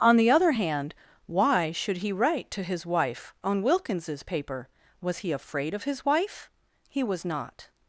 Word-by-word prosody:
On 235 0 +9
the 230 +1 +7
other 325 +3 +7
hand, 155 - -1 0.3
why 175 -3 +3
should 185 +3 -2
he 205 +2 -2
write 245 - +1
to 195 - -4
his 180 -2 -4
wife 165 -8 -1
on 195 0 +1
Wilkins's 190 - 0
paper? 140 -7 -5 0.3
Was 180 -1 -3
he 180 - -4
afraid 145 +2 -3
of 205 - -5
his 280 -1 -4
wife? 315 +8 +1 0.4
He 275 -2 -1
was 190 -6 -3
not. 155 -5 -6
185 Hz, 175 wpm, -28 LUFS, 160-235 Hz, 0.4 s, On